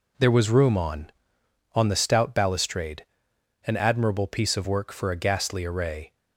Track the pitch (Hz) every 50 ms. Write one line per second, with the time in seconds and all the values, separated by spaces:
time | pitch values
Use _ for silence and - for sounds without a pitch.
0 | _ _ _ _ 127 123 120 120 110 104 113 135 139 131 110 92 85 78 76 76
1 | 76 - _ _ _ _ _ _ _ _ _ _ _ _ _ 113 113 104 98 -
2 | - - 120 113 117 127 120 110 101 95 92 87 - - - 95 82 78 78 -
3 | - _ _ _ _ _ _ _ _ _ _ _ _ - 110 - 104 113 117 120
4 | 113 110 98 101 101 95 - - 110 - - 101 92 95 98 101 98 - - -
5 | - 95 90 85 - 98 98 92 - - - 95 87 87 87 90 87 82 76 78
6 | 80 - _ _ _ _ _